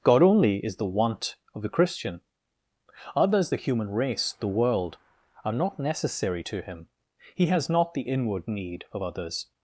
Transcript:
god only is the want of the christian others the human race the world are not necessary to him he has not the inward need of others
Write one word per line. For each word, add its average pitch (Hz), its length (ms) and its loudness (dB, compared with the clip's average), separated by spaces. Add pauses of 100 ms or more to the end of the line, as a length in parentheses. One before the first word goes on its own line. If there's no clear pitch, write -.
god 127 200 8
only 175 420 6
is 104 120 -4
the 110 80 -2
want 104 500 -2 (180)
of 110 80 -10
the 104 80 -4
christian - 520 -2 (920)
others 190 360 2
the 120 80 0
human 113 320 -2
race 117 500 -2
the 110 80 -2
world 101 500 0 (460)
are 110 80 -2
not 143 260 -2
necessary 110 640 -2
to 90 220 -6
him 82 280 -12 (460)
he 180 120 4
has 165 240 0
not 170 240 2
the 131 80 -2
inward 117 440 -2
need 92 460 -6
of 95 100 -6
others 87 460 -6 (160)